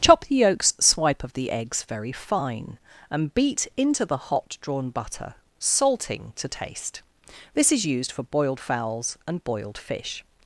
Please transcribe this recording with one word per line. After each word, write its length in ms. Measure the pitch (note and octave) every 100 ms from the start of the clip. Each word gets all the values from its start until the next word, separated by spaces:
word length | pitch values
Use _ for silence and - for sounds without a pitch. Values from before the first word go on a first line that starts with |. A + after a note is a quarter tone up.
Chop 240 | - D#4+
the 120 | - C4+
yolks 360 | G#3+ F#3 - -
swipe 440 | - - D#3 C#3
of 100 | -
the 180 | - B2+
eggs 320 | A#2 A#2 -
very 280 | - A2 A2
fine, 680 | B2 - - C3+ A2+ - A2+ _ - -
and 200 | D3 D3+
beat 320 | - C#4 - - -
into 260 | C#4 C#4+
the 140 | G#3+ C#3
hot 400 | - C#3 - -
drawn 300 | - C#3 B2+
butter, 460 | B2 G#2+ - - - _ _
salting 760 | - - C#4 B3 - G#2 A2 -
to 100 | C#3
taste. 560 | - - - - - _ _ - - -
This 180 | - D4
is 140 | C#4
used 260 | E3+ B2+ C3
for 120 | -
boiled 360 | A#2+ D3+ C#3+ C3
fowls 560 | - B2 A2+ A2+ A#2 - -
and 160 | E3+
boiled 340 | - G#2+ G#2 -
fish. 480 | - B2+ - - _ _